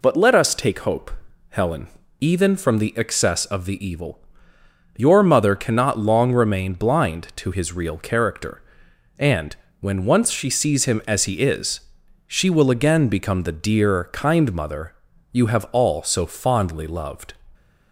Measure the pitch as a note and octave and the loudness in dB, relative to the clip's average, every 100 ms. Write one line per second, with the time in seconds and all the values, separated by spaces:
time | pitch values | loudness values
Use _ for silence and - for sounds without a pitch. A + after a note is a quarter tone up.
0 | D3 D#3+ A3 G3+ D3 - A#2 - - D#2+ | 2 4 4 6 2 0 -2 -2 -4 -6
1 | - - - - _ - F2+ D#2 - - | -8 -12 -14 -20 _ -2 -2 -2 -12 -20
2 | _ _ D3 F3 G3 G3 - A2 G#2+ - | _ _ -2 2 2 2 2 2 0 -2
3 | A2+ - G2+ E2+ - G2 F2+ G2 G2 E2 | -4 0 0 0 -4 -6 -6 -8 -8 -8
4 | E2 - - - - _ _ _ _ - | -10 -14 -20 -20 -20 _ _ _ _ 0
5 | C3 G3 F#3+ C3+ G2+ G2 - A2+ C3 A2+ | 4 6 8 6 4 0 0 0 0 0
6 | G#2 A2+ B2 B2 A2 F#2+ F#2+ F2+ G#2+ D#3 | 2 4 4 4 2 0 -4 -2 0 2
7 | A#2 E2 - - G2 F#2 E2+ F2 E2 D#2 | 0 -4 -14 -10 -6 -4 -6 -4 -6 -8
8 | - A#2 A2 - C#2+ - - - - _ | -4 -2 -2 -4 -14 -14 -20 -20 -20 _
9 | _ - C#3+ G2+ D2+ - _ _ G2 G2 | _ -4 -2 0 -4 -16 _ _ -4 -2
10 | F#2+ F#3 A#3 - C3+ - D3+ C#3 - G#2+ | 2 2 2 -4 -4 -2 -2 0 0 -2
11 | - G2+ - F2 C3 F2 - - - - | -2 -2 -2 -2 -2 -2 -6 -8 -12 -20
12 | _ - _ - F#3 D#3+ C3+ A#2+ D3 D#3+ | _ -20 _ -2 2 4 4 4 2 4
13 | C3 F#2+ - F#2 F2 D#2 G#2 A2 G#2 F#2 | 2 0 0 -2 -2 -4 -2 2 2 0
14 | E2+ - D3 E3 C#3 E2+ D2+ D2 E2 _ | -4 -4 0 2 2 -2 -6 -8 -10 _
15 | _ _ _ B2 A2+ A#2 - B2 A#2 D#2 | _ _ _ 0 2 0 0 0 2 0
16 | - - E2+ - B2+ B2 F#2 D#2+ D#2 E2 | -4 -4 -4 -4 0 0 0 -4 -8 -8
17 | D2 C#2 - - - - _ _ _ | -8 -12 -18 -20 -20 -20 _ _ _